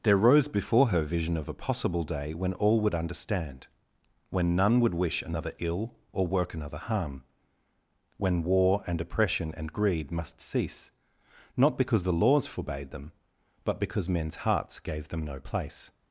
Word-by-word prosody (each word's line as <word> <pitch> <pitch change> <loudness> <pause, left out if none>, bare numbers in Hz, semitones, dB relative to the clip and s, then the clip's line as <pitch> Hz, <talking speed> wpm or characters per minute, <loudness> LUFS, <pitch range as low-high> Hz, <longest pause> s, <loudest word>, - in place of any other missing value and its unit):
There 100 -3 +6
rose 130 +8 +7
before 120 +1 +3
her 90 -8 +2
vision 85 +1 -1
of 75 - -5
a - - -5
possible 85 -1 -1
day 75 -1 -4
when 90 +3 -2
all 105 +4 +3
would 105 -4 +2
understand; 85 -4 -3 0.6
when 85 -2 +1
none 100 +7 +5
would 115 -7 +3
wish 85 -1 0
another - - -5
ill 90 +7 -3 0.2
or 95 - 0
work 90 -1 -1
another 75 -1 -7
harm; 80 - -3 0.9
when 90 -3 0
war 95 +2 +4
and 85 -2 -2
oppression 85 -3 0
and 80 0 -7
greed 85 -7 0
must 85 -1 -4
cease, - - -2 0.6
not 140 +4 +5
because 125 -7 +2
the 90 -1 0
laws 125 - +4
forbade 70 -1 -6
them, 70 +3 -10 0.5
but - - -1
because 100 -5 -1
men's 80 -3 -1
hearts - - +1
gave 75 0 -6
them 80 -2 -4
no 70 -2 -7
place. 70 - -5
85 Hz, 170 wpm, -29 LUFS, 80-105 Hz, 0.9 s, rose